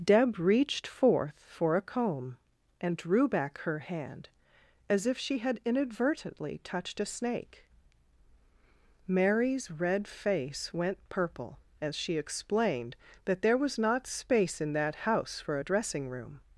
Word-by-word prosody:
Deb 215 +3 +6
reached 210 +11 +4
forth 215 - +3
for 165 -1 0
a 185 - +3
comb, 155 - -3 0.4
and 175 -1 -1
drew 195 - +4
back 170 - -2
her 160 -3 -3
hand 155 -5 -9 0.6
as 205 +1 +3
if 255 +1 +2
she 275 +1 -1
had 255 -2 -2
inadvertently 255 +4 -1
touched 180 +1 -6
a 210 - 0
snake. 240 - -5 1.4
Mary's 210 +6 +3
red 175 +5 0
face 155 -10 -2
went 175 +3 -1
purple 155 - -4 0.2
as 150 -1 -3
she 170 +1 -2
explained 150 - -1 0.3
that 185 -1 0
there 225 +3 +6
was 275 -3 -1
not 225 +4 +2
space 210 -9 +1
in 150 -2 -2
that 150 0 0
house 220 +4 0
for 150 -3 -3
a 140 - -2
dressing 180 - -1
room. 125 +2 -11
190 Hz, 140 wpm, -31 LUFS, 155-235 Hz, 1.4 s, Deb